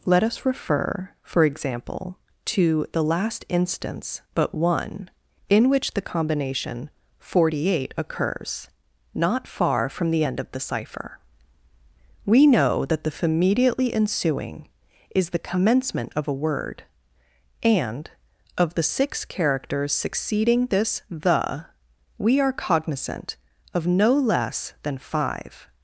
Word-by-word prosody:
Let 180 +1 +5
us 230 +4 -2
refer, 185 - -1
for 165 -2 +3
example, 145 +5 -5 0.3
to 165 -7 +2
the 165 - +1
last 175 +9 -1
instance 180 0 -2
but - - 0
one, 175 +3 -1 0.4
in 215 +6 +6
which 275 -1 +1
the 200 - -1
combination; 150 -6 -3 0.3
forty 165 -4 +2
eight 155 -3 0
occurs, - - -4 0.4
not - - 0
far - - 0
from 165 +4 -2
the 165 -1 +2
end 155 - -1
of - - -8
the - - -6
cipher. - - -6 1.0
We 245 +8 +7
know 265 -6 +5
that 155 -2 -1
the; 155 -1 -2
immediately 205 +10 +3
ensuing 180 - -1 0.4
is 185 -2 +1
the 170 -2 -4
commencement 205 - +1
of 150 0 -2
a 140 -1 -2
word, 155 -2 -3 0.8
and, 155 - +1 0.5
of 175 -2 +1
the 165 - +2
six 270 - 0
characters 140 -2 -1
succeeding 235 +3 +1
this 205 +1 +1
'the,' 165 -3 0 0.5
we 245 +7 +3
are 270 -1 +2
cognizant 160 - -2 0.4
of 175 -1 -1
no 200 +8 +5
less 270 -6 0
than 145 -2 -3
five. 130 - -5
175 Hz, 125 wpm, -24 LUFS, 155-215 Hz, 1.0 s, We